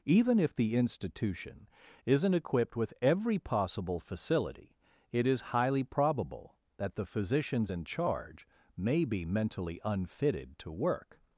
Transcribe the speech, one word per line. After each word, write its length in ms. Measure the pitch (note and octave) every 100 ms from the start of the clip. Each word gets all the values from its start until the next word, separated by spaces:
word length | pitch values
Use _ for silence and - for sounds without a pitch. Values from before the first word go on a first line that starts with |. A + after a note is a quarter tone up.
Even 340 | - F#3+ A#3+ A#3
if 160 | D#3
the 200 | - A2
institution 920 | A#2+ B2 - F#2 - G#2+ F2+ - - - - - -
isn't 280 | - C#3 G3
equipped 420 | F3+ - B2 A#2
with 180 | B2 A2+ -
every 360 | C3 F3+ A3+ G3+
possible 640 | - A2 F#2 - F2 F2
facility, 760 | - - - D#3+ F2 - - _ _ _ _
it 160 | A#2+ B2
is 140 | C3
highly 420 | - A#2+ C3+ C#3
probable 760 | C3 - D3 B2 D#2+ - - _ _ -
that 180 | G2
the 100 | -
physicians 680 | F#2+ A2+ F#2+ C#3 C#3+ B2 G#2
in 160 | F2+
charge 640 | D#2 - E3+ E2 - D#2+ - _ _ -
may 280 | G2+ D#3+
be 200 | D3+ G2+
mentally 560 | E2 G#2 A2 - E2+ E2+
unfitted 760 | G#2+ G2+ F2+ - D3 E2+ C2 D2
to 120 | E2+
work. 500 | D#2+ E3+ A2 - - _